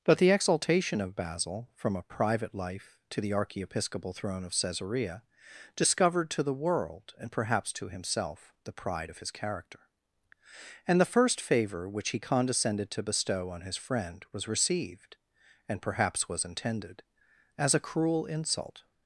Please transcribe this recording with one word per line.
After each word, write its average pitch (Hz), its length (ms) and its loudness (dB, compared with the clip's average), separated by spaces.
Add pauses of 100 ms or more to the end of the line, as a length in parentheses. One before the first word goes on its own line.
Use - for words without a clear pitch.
But 160 140 8
the 185 140 8
exaltation 175 680 2
of 95 160 -4
Basil, 87 600 -6
from 101 200 0
a 90 60 -4
private 107 540 0
life 95 440 -8 (120)
to - 100 -2
the 101 120 0
archiepiscopal 98 800 -2
throne 95 300 -6
of 87 120 -8
Caesarea, 95 680 -4 (520)
discovered 170 560 4
to 156 120 0
the 139 120 0
world, 131 640 -2
and 120 120 -8
perhaps 113 420 0
to - 160 -8
himself, 90 640 -4 (100)
the 107 100 -10
pride 82 380 -4
of 82 100 -14
his - 140 -8
character; - 580 -8 (1000)
and 180 140 6
the 180 100 6
first 247 300 4
favor 101 480 2
which 101 220 -4
he 117 80 -4
condescended 123 720 2
to 104 120 -4
bestow 98 460 -2
on 87 140 -8
his 92 140 -6
friend, 95 560 -6
was 101 140 -6
received, 110 720 -2 (500)
and 101 140 -4
perhaps - 480 0
was 85 160 -4
intended, 92 580 -6 (540)
as 143 160 2
a 151 80 4
cruel 160 460 0
insult. - 560 -6 (220)